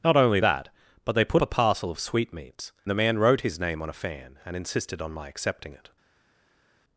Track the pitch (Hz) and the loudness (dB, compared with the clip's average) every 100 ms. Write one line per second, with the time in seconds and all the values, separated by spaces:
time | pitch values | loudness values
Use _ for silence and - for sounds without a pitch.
0 | 165 143 123 101 101 69 - _ _ _ | 4 4 6 4 2 0 -8 _ _ _
1 | - 113 107 160 139 - 113 - 92 80 | -2 0 4 2 2 2 2 2 -4 -6
2 | - 117 117 82 65 - - _ 98 101 | -2 -2 -2 -8 -14 -16 -18 _ -4 0
3 | 113 113 110 131 117 80 87 80 80 - | 2 4 4 4 0 -2 -4 -4 -8 -8
4 | 92 73 65 67 - 90 90 131 - 82 | -8 -8 -16 -18 -10 -8 -4 -6 -6 -8
5 | 80 78 76 - 107 - 78 67 - _ | -8 -8 -12 -6 -6 -6 -14 -18 -20 _
6 | _ _ _ _ _ _ _ _ _ | _ _ _ _ _ _ _ _ _